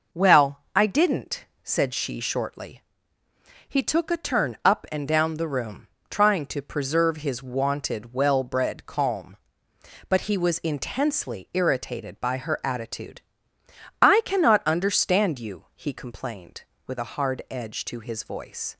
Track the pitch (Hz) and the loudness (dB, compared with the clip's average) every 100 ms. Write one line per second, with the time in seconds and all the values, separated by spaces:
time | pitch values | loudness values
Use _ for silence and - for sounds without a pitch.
0 | _ 165 190 156 143 147 _ 190 214 254 | _ 0 8 8 8 -2 _ 2 2 4
1 | 349 160 - - - _ - - 135 - | 2 2 -4 -12 -14 _ -6 -2 0 -2
2 | - 120 117 127 110 - 95 131 _ _ | -6 -6 -4 -4 -4 -8 -14 -14 _ _
3 | _ _ _ _ _ - _ 269 262 330 | _ _ _ _ _ -20 _ -2 2 0
4 | 330 339 - 240 139 110 - 208 - 151 | 0 -4 -2 0 -2 2 0 0 -4 -6
5 | 143 156 160 156 165 135 113 95 104 _ | 0 2 2 0 -2 -2 -4 -10 -18 _
6 | _ - 208 190 143 143 - 151 135 160 | _ 2 2 4 -2 -6 -4 -4 0 2
7 | 165 156 147 123 131 127 139 143 - 117 | 2 0 -4 -4 -4 -2 0 -2 -4 -6
8 | 117 123 143 135 123 131 123 82 - - | -6 0 2 2 2 0 0 -2 -8 -2
9 | 135 104 80 101 _ _ _ _ - - | 0 -2 -8 -20 _ _ _ _ -20 -20
10 | - 190 - 202 175 165 165 147 - - | -2 -2 0 0 0 0 -2 -4 -4 0
11 | 294 - - 107 - 180 175 131 - 117 | 0 0 -6 -8 -6 0 2 0 -2 -8
12 | 101 - 123 131 160 - 131 123 113 - | -8 -6 -4 -4 -4 -4 -2 -4 -6 -8
13 | 95 - _ _ _ _ _ - - _ | -10 -14 _ _ _ _ _ -20 -20 _
14 | 247 415 - 381 285 214 156 165 196 - | 6 6 2 2 6 6 4 0 0 0
15 | - 185 202 131 110 87 _ _ 139 131 | 2 2 2 -2 -6 -8 _ _ -8 -6
16 | 123 - 127 104 85 - - _ - 123 | -10 -8 -8 -8 -14 -18 -20 _ -8 -6
17 | 117 - 139 131 - 127 110 - - 120 | -6 -2 -2 -2 -6 -8 -6 -8 -8 -8
18 | 110 110 - 95 60 - - | -6 -8 -6 -8 -8 -8 -8